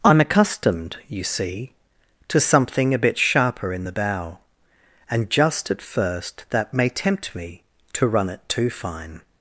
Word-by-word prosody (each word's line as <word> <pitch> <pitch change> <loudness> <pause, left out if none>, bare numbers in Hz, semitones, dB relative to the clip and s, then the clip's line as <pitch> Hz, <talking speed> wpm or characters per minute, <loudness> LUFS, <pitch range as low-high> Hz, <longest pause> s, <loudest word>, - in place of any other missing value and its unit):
I'm 155 - +9
accustomed, 150 - +2
you 95 -3 -8
see, 95 +8 -4 0.5
to - - +3
something 135 -2 +4
a 130 - +1
bit 120 - +2
sharper 125 -8 +2
in 90 0 -6
the 90 - -7
bow, 95 -3 -4 0.7
and 115 -3 -1
just 150 +6 +2
at - - -4
first 90 0 -4
that 110 -1 -1
may 125 -1 +2
tempt 195 +9 -2
me 85 -1 -12 0.3
to 130 - +2
run 110 -5 +1
it 90 - -11
too 120 +1 0
fine." 80 -7 -10
110 Hz, 160 wpm, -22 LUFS, 90-130 Hz, 0.7 s, I'm